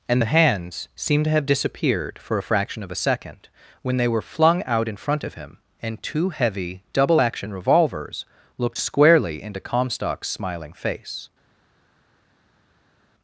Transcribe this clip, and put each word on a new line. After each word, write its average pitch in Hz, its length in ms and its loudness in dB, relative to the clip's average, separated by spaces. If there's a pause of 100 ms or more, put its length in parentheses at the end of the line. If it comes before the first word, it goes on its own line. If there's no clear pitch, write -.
And 123 140 2
the 113 60 2
hands 110 680 0
seemed 147 300 0
to 156 40 0
have 151 160 2
disappeared 123 720 -2
for - 180 -4
a 98 60 -4
fraction 101 400 -2
of 90 80 -10
a 101 40 -8
second - 520 -4 (340)
when 127 160 0
they 120 100 2
were 113 140 2
flung 165 420 2
out 113 240 0
in 104 80 -6
front 147 280 -4
of - 120 -8
him, 73 220 -14 (240)
and 113 200 -6
two 170 280 -2
heavy 95 520 -2 (120)
double 139 280 4
action 117 340 -2
revolvers 104 720 0 (320)
looked 120 220 -2
squarely 143 640 4
into 98 180 -8
Comstock's 117 680 -4
smiling 85 440 -6
face. - 560 -8 (1900)